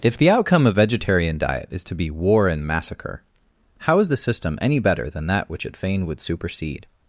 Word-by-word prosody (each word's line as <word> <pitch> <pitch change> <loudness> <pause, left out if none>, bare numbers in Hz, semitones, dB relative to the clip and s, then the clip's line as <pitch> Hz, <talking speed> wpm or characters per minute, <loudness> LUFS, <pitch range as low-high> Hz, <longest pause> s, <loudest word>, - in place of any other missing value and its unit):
If 115 +1 +1
the 160 +8 +6
outcome 190 - +4
of 110 -4 +3
vegetarian 95 -7 +2
diet - - -3
is - - -5
to - - -8
be 85 -3 -4
war 95 +6 +3
and 75 -4 -3
massacre, 80 +1 -5 0.6
how 160 +3 +3
is 210 -1 +4
the 140 - +1
system 100 - 0
any 140 +4 +2
better 100 -6 0
than 75 +1 -9
that 100 +3 -1
which - - -8
it - - -12
fain 95 0 -3
would 80 - -8
supersede? 80 -3 -6
95 Hz, 210 wpm, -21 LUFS, 80-120 Hz, 0.6 s, the